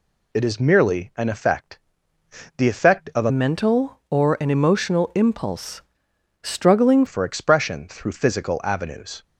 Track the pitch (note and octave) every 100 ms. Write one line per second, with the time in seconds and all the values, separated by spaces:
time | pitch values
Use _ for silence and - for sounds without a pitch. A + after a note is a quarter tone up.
0 | _ _ _ A2 A#2 - C3 G3 A2+ F2+
1 | F2+ - A2+ G#2+ - E2+ _ - _ _
2 | _ _ _ - - - B2 G#2 E3 F#3+
3 | - A#2+ A2+ C3 C3 D#3+ G#3+ A#3 C4+ -
4 | _ C#3+ D3 - C#3+ C#3 D3 G3 - F3
5 | F3 F#3+ A3+ A3 G#2+ F2 - - _ _
6 | _ _ _ _ - - F3+ G#3 B3 C4+
7 | C4 - F#2 - - D#3 - D#2+ D#2+ -
8 | G#2+ - C3 G#2 F2 E2+ G2 G2 E2+ D2
9 | - - _